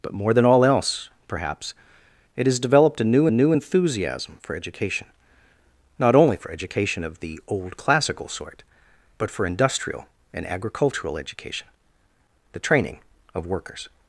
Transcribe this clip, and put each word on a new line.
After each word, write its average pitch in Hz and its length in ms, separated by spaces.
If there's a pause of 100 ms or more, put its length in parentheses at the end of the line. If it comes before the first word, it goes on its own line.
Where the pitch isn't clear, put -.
But - 120
more 101 200
than 120 120
all 127 200
else, - 440 (180)
perhaps, 80 460 (640)
it 123 100
has 127 140
developed 139 420
a 113 40
new 131 260
new 135 220
enthusiasm 127 880
for - 160
education, 87 520 (880)
not 123 180
only 143 200
for - 160
education 92 520
of 82 160
the 80 280
old 92 280
classical - 520
sort, - 360 (540)
but 107 120
for 101 160
industrial - 600 (260)
and 87 140
agricultural 87 720
education - 480 (880)
the - 80
training 120 400 (340)
of 85 120
workers. - 420 (200)